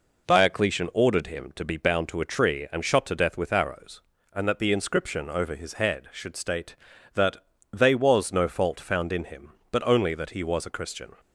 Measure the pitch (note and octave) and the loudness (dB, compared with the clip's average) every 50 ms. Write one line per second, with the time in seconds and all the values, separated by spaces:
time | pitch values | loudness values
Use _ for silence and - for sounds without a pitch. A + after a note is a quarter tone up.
0 | _ _ _ _ _ - F2+ F#2 F#2+ F2+ - - G#2 G2+ - - F2+ E2+ - A2 | _ _ _ _ _ 4 6 6 6 4 4 2 2 2 2 -2 -4 -2 2 4
1 | A#2+ B2+ G#2 F2 D2+ - D#2 C#2 C2 C2 - - E2+ D#2 E2 D#2+ - - E2+ E2 | 4 4 4 2 -2 -2 -10 -12 -12 -12 -10 -8 -6 -6 -6 0 2 2 2 2
2 | E2 - - E2+ D#2+ - - - B2+ F#2 D2 C#2 D2 - - - - - - C3+ | -2 -4 -4 -6 -4 -4 0 0 2 2 0 -2 -8 -8 -6 -6 -2 2 2 2
3 | - - F#2 E2 F2 E2 - - E2+ - G#2+ G2+ D#2+ C2+ C2 - - - - - | 2 0 0 0 0 0 0 -4 -4 0 0 0 0 -2 -6 -14 -18 -20 -20 -20
4 | _ _ _ _ _ _ _ G2 G2 G2+ G2+ _ A2 G#2 G2+ G2 - - - F3+ | _ _ _ _ _ _ _ -4 -2 -2 -2 _ 0 0 0 0 0 -2 -4 -4
5 | - - - D#2+ C#2+ D2 D2+ F2 F2 D#2 D2+ C#2+ E2 D#2+ - - G#2+ G#2 D#2 C2 | -4 -2 -8 -8 -6 -4 -4 -4 -2 -4 -6 -10 -10 -14 -6 -2 -2 -2 -2 -4
6 | C2 - - - - F#2 - - - - F2+ E2+ E2 - - _ _ - - - | _ -18 -16 -12 -12 -12 -12 -10 -6 -4 -6 -6 -6 -10 -20 _ _ -20 -20 -20
7 | _ _ _ G2+ G2 F#2 - - _ _ _ _ _ _ - G2 B2+ C3 C3+ A#2+ | _ _ _ 0 0 0 0 -6 _ _ _ _ _ _ 0 4 4 4 4 4
8 | C3 C#3 B2+ G#2+ F#2 - G2 F#2 F2 E2+ - - F#2+ F2 - - - - G2 F2+ | 4 4 4 4 2 0 0 0 0 0 0 0 -2 -2 -2 -6 -6 -2 -2 -2
9 | E2+ E2+ F#2 F2 D#2 - D2+ C#2 C#2 D2 _ _ _ _ - A#2+ - A#2 A#2+ A#2+ | -2 -2 -4 -6 -6 -8 -14 -18 -18 -20 _ _ _ _ -4 -2 2 4 2 4
10 | G#2 E2+ D#2+ D#2+ D#2+ - - G2 E2 E2 E2+ E2 - - - - F2+ - - - | 4 0 -2 -4 -8 -8 -6 -6 -2 -2 -2 -2 -2 -6 -10 -10 -10 -10 -10 -14
11 | B1+ A#1+ - _ _ _ | -16 -16 -20 _ _ _